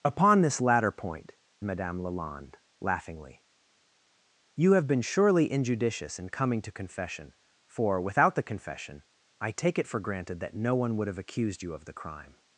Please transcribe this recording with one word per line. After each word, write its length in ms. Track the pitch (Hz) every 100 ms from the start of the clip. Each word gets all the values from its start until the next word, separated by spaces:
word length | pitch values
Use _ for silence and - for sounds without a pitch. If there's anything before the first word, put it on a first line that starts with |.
"Upon 380 | 143 - 196 208
this 180 | 160 -
latter 320 | 123 120 107
point," 440 | - 92 80 - _ _ _
Madame 380 | 104 92 90 90
Lalande, 540 | 90 90 78 71 69 - _ _
laughingly, 640 | 98 90 - 80 69 - _ _ _ _ _ _ _ _ _ _ _
"you 180 | - 180
have 140 | 190 139
been 160 | 131
surely 480 | 113 - 208 180 156
injudicious 680 | 139 123 117 117 - 76 -
in 120 | 92
coming 320 | - 131 117
to 80 | 101
confession; 640 | - 92 - 90 - 73 _ _ _ _
for, 340 | - 107 95
without 340 | 95 120 170
the 80 | 151
confession, 600 | - 101 - 73 - 73 _ _ _ _
I 120 | 107
take 260 | - 175 170
it 100 | -
for 140 | 113
granted 400 | 98 98 90 87
that 140 | 90
no 200 | 101 120
one 220 | 127 120 110
would 100 | 104
have 120 | 92
accused 420 | - - 110 95
you 140 | 90
of 100 | 78
the 80 | -
crime. 460 | - 82 76 76 76 _